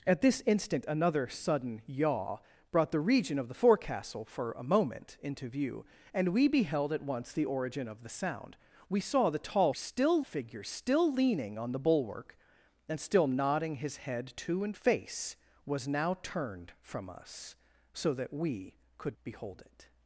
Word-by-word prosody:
At 185 Hz, -1 st, +4 dB
this 260 Hz, -3 st, +6 dB
instant 190 Hz, -, +2 dB
another 150 Hz, -4 st, +2 dB
sudden 125 Hz, -9 st, -2 dB
yaw 145 Hz, +2 st, 0 dB, 0.3 s
brought 165 Hz, -2 st, +4 dB
the 160 Hz, -, +2 dB
region 215 Hz, -, +3 dB
of 130 Hz, -3 st, -3 dB
the -, -, -9 dB
forecastle 225 Hz, -, +3 dB
for -, -, -5 dB
a -, -, -11 dB
moment -, -, +1 dB
into 140 Hz, -2 st, -6 dB
view, 135 Hz, 0 st, -5 dB, 0.3 s
and 185 Hz, -2 st, +2 dB
we 245 Hz, +10 st, +6 dB
beheld 160 Hz, -, +2 dB
at 155 Hz, -2 st, -2 dB
once 125 Hz, -4 st, -5 dB
the 155 Hz, -, 0 dB
origin 130 Hz, -1 st, -3 dB
of 110 Hz, +1 st, -12 dB
the 115 Hz, -, -14 dB
sound. -, -, -6 dB, 0.3 s
We 200 Hz, +2 st, +1 dB
saw 245 Hz, +4 st, +3 dB
the 155 Hz, -1 st, -2 dB
tall 190 Hz, +1 st, +3 dB
still 310 Hz, +6 st, +2 dB
figure 120 Hz, -, -7 dB
still 300 Hz, -, +2 dB
leaning 250 Hz, -, +1 dB
on 120 Hz, +2 st, -4 dB
the 130 Hz, -, -2 dB
bulwark, 145 Hz, -6 st, +1 dB, 0.5 s
and 155 Hz, -2 st, -4 dB
still 160 Hz, +1 st, +4 dB
nodding 140 Hz, +4 st, +1 dB
his 145 Hz, -1 st, -6 dB
head 125 Hz, -1 st, -6 dB
to 175 Hz, +3 st, -2 dB
and 205 Hz, -1 st, -4 dB
face 195 Hz, -, 0 dB, 0.3 s
was 140 Hz, -2 st, -3 dB
now 150 Hz, +6 st, 0 dB
turned 100 Hz, -, -6 dB
from -, -, -9 dB
us -, -, -13 dB, 0.4 s
so -, -, 0 dB
that 130 Hz, -1 st, -6 dB
we 140 Hz, -, -5 dB, 0.2 s
could -, -, -7 dB
behold -, -, -11 dB
it. -, -, -26 dB
150 Hz, 170 wpm, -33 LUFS, 130-185 Hz, 0.5 s, this